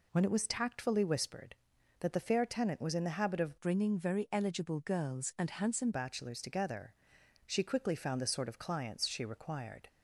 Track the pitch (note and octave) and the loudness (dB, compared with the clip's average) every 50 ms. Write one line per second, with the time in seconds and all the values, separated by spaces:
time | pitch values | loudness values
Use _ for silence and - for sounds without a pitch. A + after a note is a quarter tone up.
0 | _ _ - E3+ F#3 G3 G#3 A3 - - - - A#3 B3 - - - A#3+ A3 G#3 | _ _ 4 4 4 6 4 0 0 -2 -2 -2 -2 -2 -2 -2 0 2 4 4
1 | G3+ E3 D#3 B2+ - - - - - A2+ - _ _ _ _ _ _ _ _ _ | 4 4 4 0 0 -4 -6 -14 -14 -16 -20 _ _ _ _ _ _ _ _ _
2 | - F3 - F3+ - - A3+ A#3 A#3+ A#3 - A3+ A#3+ G3+ D#3 - - D#3+ D#3+ E3+ | -4 0 0 0 2 4 4 4 4 2 0 0 0 0 0 0 -2 0 0 0
3 | E3+ F3 D#3 F3+ G#3+ G3 F3 E3 E3+ D3+ D3 _ - F3 F3+ G3 G#3 G#3+ G#3 F#3 | 0 0 0 0 0 0 2 0 0 -2 -2 _ 0 2 2 4 4 2 2 2
4 | E3 F3+ F#3 G#3 G#3 _ - G#3 G3+ G3+ F3 - E3+ E3+ D#3+ D3+ D3+ - F#3+ F3+ | 2 0 0 0 0 _ 0 0 0 0 0 -2 -2 -2 -2 -4 0 0 0 0
5 | D#3 C3+ C3 B2+ C3 - - - F3 E3 - - G3 A3+ A#3 - B3+ A#3+ G3+ C3 | 0 0 -2 -4 -6 -6 -4 -2 -4 -4 -2 0 0 0 0 2 0 0 0 0
6 | B2+ B2+ - - C#3 B2 A#2+ - - C3 - F#3+ G3 E3 A#2+ G2+ G2 A2 - _ | -4 -4 -6 -8 -8 -8 -8 -8 -10 -4 -2 -2 -2 -2 -2 -6 -8 -14 -20 _
7 | _ _ - - - - _ _ - - - - F#3+ - - B3+ - G3+ E3 - | _ _ -20 -20 -20 -20 _ _ -8 -2 0 0 2 2 0 0 2 2 0 0
8 | - D3 C3 B2+ B2+ - - - C3 B2 A2+ - - - F3 D#3 B2+ A2 G2+ - | 0 0 0 2 0 0 0 -2 -2 -4 -6 -8 -6 -4 -2 -2 -2 -4 -2 -2
9 | - - - - B2+ G#2+ A#2 - - - D#3 C#3 A#2+ G#2+ G#2 - - - _ _ | -2 -2 -2 -4 -4 -4 -6 -8 -6 -6 -6 -6 -6 -8 -10 -14 -16 -20 _ _